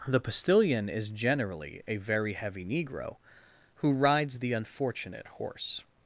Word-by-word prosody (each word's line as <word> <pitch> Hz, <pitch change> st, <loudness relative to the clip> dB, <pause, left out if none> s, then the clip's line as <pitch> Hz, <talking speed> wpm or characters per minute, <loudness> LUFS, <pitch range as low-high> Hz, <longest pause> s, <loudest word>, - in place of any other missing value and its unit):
The 130 Hz, -1 st, +4 dB
postillion 125 Hz, -, +4 dB
is 110 Hz, 0 st, -5 dB
generally 105 Hz, -, -2 dB
a 110 Hz, -, -2 dB
very 105 Hz, +1 st, -1 dB
heavy 95 Hz, -2 st, -7 dB
negro, 140 Hz, -, -4 dB, 0.6 s
who 150 Hz, -, +2 dB
rides 140 Hz, -1 st, +3 dB
the 125 Hz, -1 st, -2 dB
unfortunate 120 Hz, +2 st, -4 dB
horse. -, -, -5 dB
115 Hz, 130 wpm, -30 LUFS, 105-140 Hz, 0.6 s, The